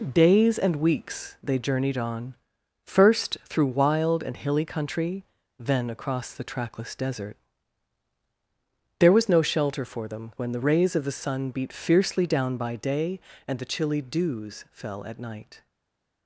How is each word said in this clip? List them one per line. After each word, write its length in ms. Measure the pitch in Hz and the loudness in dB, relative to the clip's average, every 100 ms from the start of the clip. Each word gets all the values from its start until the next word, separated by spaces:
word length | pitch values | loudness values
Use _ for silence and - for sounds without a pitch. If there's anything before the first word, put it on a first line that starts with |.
Days 560 | 180 127 165 208 226 220 | 0 4 6 8 4 2
and 200 | 185 151 | 0 2
weeks 600 | 160 135 - - - - | 2 0 -4 -12 -14 -10
they 160 | - 131 | -4 -2
journeyed 360 | 139 131 135 | 0 0 0
on, 380 | 127 117 113 120 - _ _ _ _ - | -2 -4 -4 -8 -14 _ _ _ _ -2
first 500 | - 202 226 - - | 6 6 6 -4 -10
through 220 | - - 139 | -4 0 2
wild 560 | 123 139 156 160 165 | 4 2 4 2 0
and 120 | - | -2
hilly 300 | 123 143 147 | -4 0 0
country, 580 | 160 160 147 - 165 190 - _ _ _ | 0 -4 -4 -4 -4 -6 -12 _ _ _
then 320 | 120 135 120 | -2 0 0
across 420 | 113 - 127 117 | -6 -4 -4 -6
the 100 | - | -10
trackless 520 | 135 - 120 - 113 | -8 -6 -6 -8 -12
desert. 420 | - 131 123 104 - _ _ _ _ _ _ _ _ _ _ _ _ _ _ _ _ | -6 -6 -4 -8 -10 _ _ _ _ _ _ _ _ _ _ _ _ _ _ _ _
There 140 | 170 | 6
was 180 | 208 226 | 6 4
no 140 | 170 | 2
shelter 420 | 156 165 143 139 | 2 0 -2 -2
for 220 | 123 120 110 | -6 -6 -6
them 260 | 110 113 - | -8 -10 -6
when 160 | 123 | -4
the 120 | 120 | 0
rays 320 | 139 160 180 | 2 4 2
of 80 | 165 | 0
the 80 | 139 | -2
sun 400 | - - 135 135 | -6 -6 -4 -4
beat 220 | 131 131 | -4 -6
fiercely 540 | - - 170 190 - 175 | -8 4 4 4 -2 0
down 300 | 147 131 123 | 0 0 -2
by 200 | 117 120 | -4 -4
day 420 | 135 143 165 190 - - | -4 -2 -4 -6 -14 -16
and 140 | - 127 | -8 -6
the 60 | |
chilly 360 | 127 - 151 147 | -6 -4 -2 -2
dews 600 | 127 156 175 113 107 - - | -2 -2 -2 -2 -8 -14 -20
fell 300 | - 113 101 | -12 -8 -8
at 160 | 104 113 | -10 -10
night. 440 | 120 107 - - _ _ _ _ _ _ | -10 -10 -14 -20 _ _ _ _ _ _